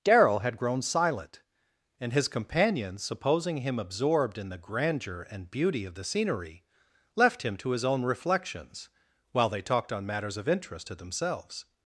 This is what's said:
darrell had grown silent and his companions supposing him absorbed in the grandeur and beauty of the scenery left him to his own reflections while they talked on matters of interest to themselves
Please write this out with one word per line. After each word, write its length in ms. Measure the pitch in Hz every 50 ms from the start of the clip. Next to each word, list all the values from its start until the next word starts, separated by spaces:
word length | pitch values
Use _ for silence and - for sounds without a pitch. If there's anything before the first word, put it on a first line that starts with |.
| _
darrell 360 | 196 220 240 196 117 104 104
had 180 | 104 123 117
grown 240 | - 123 120 127 131
silent 600 | 120 - - 165 170 170 139 101 80 - - - _ _ _ _ _ _ _ _ _ _ _ _
and 140 | 127 120 117
his 140 | 143 135
companions 760 | - - 127 110 - - 156 196 226 202 139 101 92 90 98 -
supposing 540 | - - - - 135 151 170 165 180 165
him 200 | 143 120 135 127
absorbed 600 | 117 101 92 92 98 131 147 165 156 135 110 98
in 120 | 107 98 95
the 80 | 92
grandeur 640 | 87 82 - 104 117 143 165 160 131 - 101 90 87 - -
and 220 | 104 98 92 87
beauty 340 | - 131 160 190 165 117 98
of 100 | 92 87
the 80 | 95 98
scenery 600 | - - 202 220 202 139 98 87 80 80 - _ _ _ _ _ _ _ _ _ _ _
left 260 | 208 233 240 - -
him 160 | - 117 101
to 140 | 95 - 127
his 120 | 123 120 120
own 200 | 131 135 131 123
reflections 840 | 123 123 - - 170 185 - 185 - - 85 69 - - - - - _ _ _ _ _ _ _ _
while 180 | - 127 120 113
they 120 | 104 98
talked 300 | 95 - 131 120 - -
on 140 | 113 101 98
matters 320 | 101 104 104 104 104 95
of 100 | 104 101
interest 400 | 131 180 196 - - - 82 -
to 80 | - 90
themselves 720 | 85 90 90 - - 170 180 156 92 - _ - - - _ _ _ _